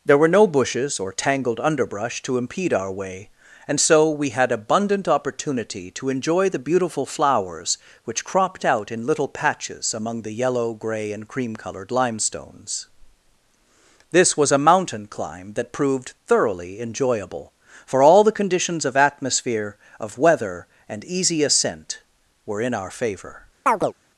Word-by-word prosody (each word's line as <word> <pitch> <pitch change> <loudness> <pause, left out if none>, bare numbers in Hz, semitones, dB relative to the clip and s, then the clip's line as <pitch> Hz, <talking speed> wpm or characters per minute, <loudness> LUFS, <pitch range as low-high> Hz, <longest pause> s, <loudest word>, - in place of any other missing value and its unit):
There 145 - +6
were 160 +3 +6
no 200 +6 +7
bushes 140 - -1
or 95 - -6
tangled 130 -3 -1
underbrush 120 -7 -2
to 130 -2 -2
impede 145 +9 -4
our 95 0 -1
way, 95 0 -10 0.4
and 145 0 -1
so 155 -1 +6
we 150 -2 -2
had 130 -1 +1
abundant 190 - 0
opportunity 135 - -3
to 135 - -6
enjoy 160 +9 +1
the - - -5
beautiful 160 -1 -1
flowers 100 - 0 0.3
which - - -4
cropped 185 -1 -1
out 105 -1 0
in 115 +1 -7
little 150 -3 0
patches - - -2
among 115 +1 -7
the 110 0 -10
yellow, 120 0 -2
gray, 110 -1 -6
and 105 +1 -11
cream 120 -3 -6
colored 95 +1 -12
limestones. 120 -4 -3 1.2
This 180 -2 +6
was 145 -1 +4
a 140 - +6
mountain 145 - +3
climb 95 +2 -11
that 120 +1 -6
proved 135 -4 -2
thoroughly 95 - 0
enjoyable, 115 -3 -4 0.3
for 130 - +1
all 190 +9 +10
the 220 - +5
conditions 180 -6 -1
of 135 -1 -2
atmosphere, 125 -7 +1 0.2
of 110 0 -10
weather, 110 - +2 0.2
and 105 -1 -11
easy 170 -3 +1
ascent 80 - +2 0.5
were 105 0 -5
in 125 -1 -2
our 95 -5 -5
favor. - - -8
130 Hz, 150 wpm, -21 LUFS, 110-155 Hz, 1.2 s, all